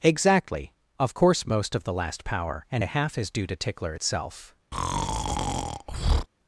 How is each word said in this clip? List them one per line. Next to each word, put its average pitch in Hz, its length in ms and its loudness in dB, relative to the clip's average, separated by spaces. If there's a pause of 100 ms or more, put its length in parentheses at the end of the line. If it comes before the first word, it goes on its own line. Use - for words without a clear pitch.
"Exactly! 165 680 4 (260)
Of 131 140 2
course 175 320 4
most 107 300 -2
of 110 80 -2
the 95 100 -4
last 87 300 -4
power 85 480 -4
and 120 120 0
a 95 60 0
half 147 300 -4
is 110 120 -4
due 101 180 -2
to 90 100 -4
Tickler 85 380 -6
itself. - 640 -6 (1900)